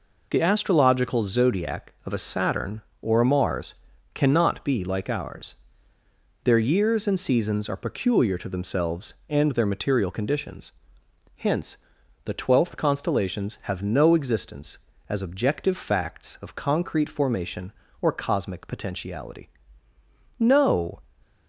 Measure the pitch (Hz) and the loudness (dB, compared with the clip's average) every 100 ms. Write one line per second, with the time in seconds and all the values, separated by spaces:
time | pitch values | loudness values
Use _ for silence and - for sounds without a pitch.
0 | _ _ _ 175 165 208 - 165 131 127 | _ _ _ 0 2 0 2 6 6 4
1 | 127 123 101 110 123 101 73 78 - _ | 2 0 0 2 2 2 -4 -6 -10 _
2 | - 101 - 190 185 127 - 107 _ _ | -6 -4 -2 0 0 0 -4 -8 _ _
3 | 110 113 123 143 104 64 - - - - | 0 4 4 4 2 0 -8 -16 -20 -20
4 | _ - 135 156 160 - - 123 90 95 | _ 0 4 4 2 0 -2 -2 -2 -4
5 | - 107 71 - - - - _ _ _ | -2 -6 -6 -12 -16 -20 -20 _ _ _
6 | _ _ _ _ - 117 113 185 214 226 | _ _ _ _ 2 4 4 2 2 0
7 | 208 190 - 120 104 104 104 98 - - | 0 -2 0 0 2 -2 -4 -6 -8 -4
8 | 240 220 113 90 101 92 90 95 85 87 | 0 2 2 0 -4 -4 -2 -2 -2 -4
9 | - - - 147 151 120 104 98 - 131 | -8 -18 -2 0 2 2 0 0 0 2
10 | 92 98 104 147 - - - _ _ - | 0 -2 -2 -4 -4 -14 -16 _ _ -20
11 | _ _ _ _ 214 117 - - _ _ | _ _ _ _ -2 -2 -4 -12 _ _
12 | _ _ - - - 131 170 - 151 139 | _ _ -8 -6 2 4 4 0 0 0
13 | - 135 95 - 101 - - 90 101 120 | 0 0 0 -2 -6 -6 -6 -4 0 4
14 | 160 165 131 110 - - - - _ _ | 4 4 2 -2 -4 -12 -14 -16 _ _
15 | _ 107 92 92 123 - 190 185 - 95 | _ -4 -4 -2 -2 0 -4 -4 -2 -2
16 | 82 - - - 104 - 147 156 170 156 | -2 -10 -16 -14 -14 -6 -2 -2 0 -2
17 | 147 - 139 107 85 - 92 _ _ _ | -2 -2 0 0 -4 -8 -10 _ _ _
18 | 170 - - 101 95 87 - 113 101 90 | -2 -2 -2 -2 -2 -10 -10 -8 -6 -8
19 | - 82 57 55 - _ _ - _ _ | -8 -10 -10 -14 -18 _ _ -20 _ _
20 | _ _ _ _ 226 277 262 95 85 - | _ _ _ _ 4 4 4 2 -2 -8
21 | - _ _ _ | -20 _ _ _